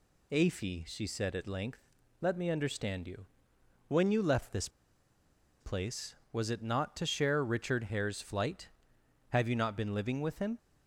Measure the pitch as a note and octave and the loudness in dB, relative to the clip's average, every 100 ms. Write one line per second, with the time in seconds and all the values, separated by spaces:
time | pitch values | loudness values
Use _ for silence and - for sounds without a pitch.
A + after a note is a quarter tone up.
0 | _ _ _ C#3+ F3+ - G2 F2 E2 - | _ _ _ 4 4 2 -4 -4 -8 -6
1 | G#2 - G2 F#2 F#2+ F#2+ G#2+ - _ _ | -6 -2 -2 -2 -4 -4 -4 -6 _ _
2 | _ _ F3 F3+ F3 D#3+ C#3+ - G#2+ F#2+ | _ _ -2 0 0 0 0 -2 -4 -4
3 | F2+ - G2 _ _ _ _ _ _ D3+ | -6 -12 -16 _ _ _ _ _ _ 4
4 | F#3+ G#3+ F3+ B2+ - G2+ - _ _ _ | 4 4 4 2 2 -4 -4 _ _ _
5 | _ _ _ _ _ _ - F#2+ G2 - | _ _ _ _ _ _ -6 -2 -2 -6
6 | - - _ A#2 A2 A#2 A2+ A#2+ D3+ - | -12 -16 _ -2 -2 -2 0 0 0 -2
7 | E3 - C#3+ D3 B2+ A#2 - B2+ A2 A2 | -4 2 2 2 2 0 0 -2 0 0
8 | G#2 G2 - G2+ A#2+ F#3+ - - _ _ | 0 -2 -4 0 0 -2 -16 -20 _ _
9 | _ _ _ B2 A#2 A#2+ A2+ G#2+ G#2+ G#2 | _ _ _ 2 4 2 2 0 -2 0
10 | G#2 C3+ D#3 - G3+ A#3 _ _ | 0 -2 -2 -2 -4 -4 _ _